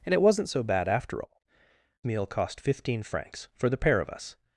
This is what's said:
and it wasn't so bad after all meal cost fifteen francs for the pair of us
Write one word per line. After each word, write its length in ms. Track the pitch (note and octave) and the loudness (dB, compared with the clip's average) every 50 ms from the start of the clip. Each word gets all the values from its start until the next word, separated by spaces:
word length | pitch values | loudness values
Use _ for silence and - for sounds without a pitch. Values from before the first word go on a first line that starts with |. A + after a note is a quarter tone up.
| - | 0
and 80 | E3+ F3+ | 2 2
it 80 | F3+ | 6
wasn't 280 | F#3 G#3+ G#3 G#3+ - - | 6 6 4 4 -2 -2
so 140 | - C#3 A#2 | -2 -2 0
bad 240 | G#2+ F#2+ F#2 F2+ | 2 0 0 2
after 340 | F#2 G2+ B2 - - - G#1+ | 2 0 0 0 -6 -8 -8
all 200 | - _ _ _ _ _ _ _ _ _ _ _ _ _ _ _ - | -8 _ _ _ _ _ _ _ _ _ _ _ _ _ _ _ -6
meal 220 | A#2+ A2 G#2+ G2 | -4 -2 -2 -4
cost 340 | - - A2 F#2 - - - | -2 0 -2 -2 -2 -4 -4
fifteen 420 | - C#3+ C3+ - _ - A#2+ A2 | -2 -2 -2 0 _ -4 -4 -4
francs 460 | G#2+ - - D2+ - - - - - _ _ | -4 -4 -6 -6 -6 -6 -14 -16 -18 _ _
for 140 | _ - B2 | _ 0 0
the 80 | B2+ | 0
pair 240 | - - D#3+ B2+ G2 | 2 2 2 4 2
of 80 | D2+ - | 0 -4
us 280 | - - - - - _ _ _ _ | -8 -14 -16 -18 -18 _ _ _ _